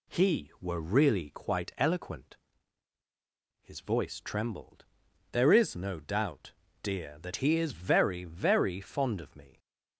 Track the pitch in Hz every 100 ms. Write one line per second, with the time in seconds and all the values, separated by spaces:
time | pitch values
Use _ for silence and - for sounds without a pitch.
0 | _ - 196 131 73 _ 90 85 80 113
1 | 151 101 73 - - 90 90 - 143 175
2 | - 82 - - _ _ _ _ _ _
3 | _ _ _ _ _ _ - 90 - 117
4 | 92 - - 107 117 87 64 - - _
5 | _ _ _ 117 135 220 202 - 98 85
6 | 73 101 101 71 - _ _ _ 104 95
7 | 76 76 87 - 139 165 165 85 90 180
8 | 127 90 90 82 151 214 110 90 - -
9 | 131 98 78 73 71 _ _ _ _